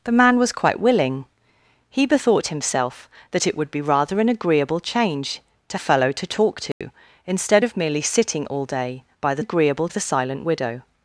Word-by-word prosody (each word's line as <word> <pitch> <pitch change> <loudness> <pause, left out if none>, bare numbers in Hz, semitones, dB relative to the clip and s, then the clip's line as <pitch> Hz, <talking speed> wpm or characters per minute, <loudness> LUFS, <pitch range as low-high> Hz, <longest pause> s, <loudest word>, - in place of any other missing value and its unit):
The 240 - -5
man 250 +1 +7
was 245 -1 +3
quite - - +1
willing; 195 - +2 0.6
he 275 +1 +1
bethought 275 -6 +3
himself 130 -5 -3 0.2
that 180 - 0
it - - 0
would 155 -1 -4
be 145 0 -5
rather 145 +6 +1
an 220 +2 +3
agreeable 165 - +1
change 170 - -2 0.3
to - - -6
fellow 130 -1 +2
to 185 +7 -7
talk 215 +4 0
to, - - -8 0.3
instead 190 +4 +3
of 230 -4 -2
merely 150 -3 -1
sitting 155 -5 +1
all 140 0 -5
day 130 -1 -6 0.2
by 140 -2 +1
the 145 - -4
agreeable 160 -4 0
of 175 - -10
the 210 - -3
silent 135 -6 -2
widow. 130 -7 -3
155 Hz, 185 wpm, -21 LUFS, 140-215 Hz, 0.6 s, man